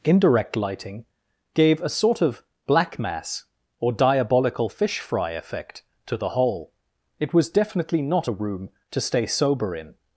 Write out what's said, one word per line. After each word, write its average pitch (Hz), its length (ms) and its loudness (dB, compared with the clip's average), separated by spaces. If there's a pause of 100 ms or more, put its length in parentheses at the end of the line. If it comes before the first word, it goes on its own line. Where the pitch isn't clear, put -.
Indirect 156 520 4
lighting 101 500 -6 (480)
gave 156 280 4
a 147 80 -4
sort 233 320 0
of 139 220 -2 (220)
Black 165 320 0
Mass 87 480 -6 (340)
or 120 120 0
Diabolical 127 800 2
Fish - 320 -4
Fry 90 320 -4
effect - 500 -10 (240)
to 117 100 -4
the 98 140 -4
whole. 107 420 -2 (460)
It 151 160 -4
was 165 160 2
definitely 175 520 0
not 151 280 -2
a 120 40 -2
room 98 380 -6 (220)
to 135 100 -2
stay 117 240 0
sober 117 500 0
in. 80 200 -12 (200)